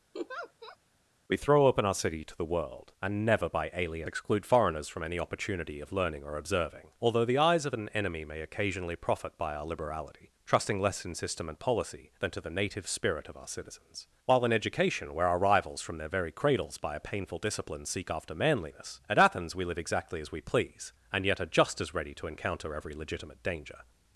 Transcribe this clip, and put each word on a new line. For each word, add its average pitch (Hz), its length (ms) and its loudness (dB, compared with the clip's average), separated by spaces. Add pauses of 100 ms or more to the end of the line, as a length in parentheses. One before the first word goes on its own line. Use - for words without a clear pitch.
(1300)
We - 60 2
throw 143 320 6
open 123 180 4
our 95 100 2
city 80 280 -2
to - 140 -16
the 87 80 -2
world, 78 480 -4 (100)
and 104 220 -2
never 101 240 4
by 78 240 0
alien 82 360 -4
exclude - 400 0
foreigners 87 420 4
from - 140 -8
any 85 160 -2
opportunity 82 600 -4
of 73 120 -10
learning 85 300 0
or 73 140 -8
observing, 78 540 -2 (120)
although 117 240 4
the 123 140 2
eyes 160 260 4
of 131 80 -2
an 107 140 -6
enemy 87 360 -2
may 76 160 -8
occasionally 87 560 -2
profit - 400 -2
by 78 200 -4
our 76 100 -6
liberality; 78 640 -6 (160)
trusting 107 340 2
less 98 240 0
in 85 120 -6
system 85 340 -6
and 78 80 -10
policy 87 640 -2
than - 100 0
to - 100 -6
the 82 120 -8
native 98 340 -2
spirit 82 420 -2
of 76 80 -14
our 67 120 -14
citizens; - 580 -12 (200)
while 127 200 6
in 117 60 4
education, 110 640 0
where 85 100 4
our 90 140 6
rivals 90 420 4
from 85 160 -8
their 78 140 -6
very 87 180 0
cradles 95 480 2
by 76 160 -4
a - 140 -8
painful 92 320 -6
discipline 80 440 -4
seek - 280 -4
after 80 240 -6
manliness, 98 760 -2
at - 80 4
Athens 92 380 4
we 92 100 -2
live 85 140 -2
exactly 87 420 -2
as - 80 -8
we 80 100 -6
please, - 520 -2 (200)
and 98 140 0
yet 98 140 4
are 90 60 0
just - 360 2
as - 140 -6
ready 73 180 -4
to - 140 -8
encounter 80 480 -4
every 76 180 -8
legitimate 78 480 -8
danger. 82 380 -6 (360)